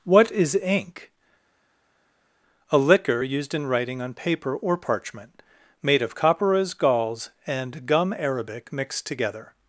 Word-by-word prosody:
What 205 +5 +7
is 180 -6 +1
Ink? 190 -2 -2 1.6
A 150 - +6
liquor 145 -4 +4
used 140 +3 -4
in 150 -3 -3
writing 125 0 -2
on 125 0 -7
paper 160 -4 -3
or 175 -3 -1
parchment, - - -6 0.4
made 140 -1 +4
of 115 - -4
copperas, 190 +3 +2
galls; 115 -3 0 0.2
and 130 -3 -6
gum 170 +8 +2
arabic 120 -5 -5
mixed 135 -1 -5
together. - - -5
145 Hz, 130 wpm, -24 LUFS, 130-180 Hz, 1.6 s, What